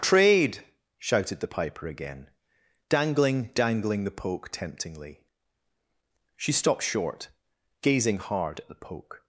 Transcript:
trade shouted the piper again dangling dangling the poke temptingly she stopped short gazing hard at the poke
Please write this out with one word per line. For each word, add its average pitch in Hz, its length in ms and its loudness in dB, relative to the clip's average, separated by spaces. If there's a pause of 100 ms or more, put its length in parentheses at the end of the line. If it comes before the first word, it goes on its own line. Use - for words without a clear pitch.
trade 190 640 4 (320)
shouted 101 440 0
the - 60 -2
piper 80 400 -6
again 71 440 -10 (580)
dangling 143 680 2
dangling 107 520 0
the 98 120 -6
poke 92 320 -6
temptingly 78 760 -12 (1120)
she - 160 -2
stopped - 300 0
short - 440 -4 (540)
gazing 117 360 2
hard 87 440 -4
at - 80 -20
the - 100 -18
poke - 380 -14 (100)